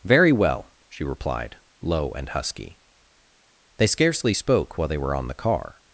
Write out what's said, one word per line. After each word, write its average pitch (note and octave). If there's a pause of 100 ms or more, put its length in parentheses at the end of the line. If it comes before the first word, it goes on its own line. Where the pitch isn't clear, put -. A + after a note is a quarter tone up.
"Very D3
well," G2 (240)
she -
replied, C2 (220)
low D#2
and C#2
husky. - (960)
They A2
scarcely D#3
spoke -
while D#2
they D2+
were C#2
on B1+
the C2
car. - (120)